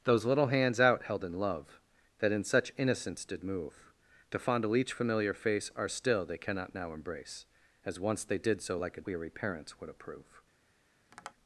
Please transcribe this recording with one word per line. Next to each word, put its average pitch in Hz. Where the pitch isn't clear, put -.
Those 117
little 135
hands 127
out 123
held 98
in 87
love, 90
That 107
in 104
such -
innocence 123
did 90
move 92
To 101
fondle 113
each 127
familiar 110
face 104
Are 104
still 107
they 82
cannot 95
now 87
embrace 78
As 90
once 104
they 101
did 101
so 92
like 87
a 78
weary 85
parents 87
would 80
approve. -